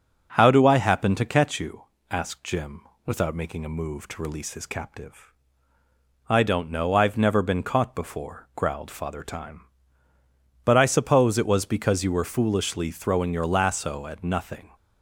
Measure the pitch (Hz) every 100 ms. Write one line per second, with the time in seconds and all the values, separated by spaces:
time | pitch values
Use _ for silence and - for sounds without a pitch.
0 | _ _ _ - 117 135 135 139 104 92
1 | 101 95 117 147 143 - 80 - _ _
2 | _ 90 82 - - 87 73 73 _ _
3 | - - 82 82 82 82 78 80 80 73
4 | - - 80 76 - 82 - - - -
5 | 73 - - _ _ _ _ _ _ _
6 | _ _ - 113 107 90 82 80 85 98
7 | 104 107 107 104 92 90 - 131 127 -
8 | 82 - 73 - _ - 80 71 - -
9 | 73 73 - 85 73 80 _ _ _ _
10 | _ _ _ _ _ _ - 120 131 -
11 | - 139 120 107 107 101 - 107 - 95
12 | 92 87 85 - 113 101 - 87 82 -
13 | - 92 87 85 82 92 95 - 82 71
14 | 73 80 87 90 - - - _ _ _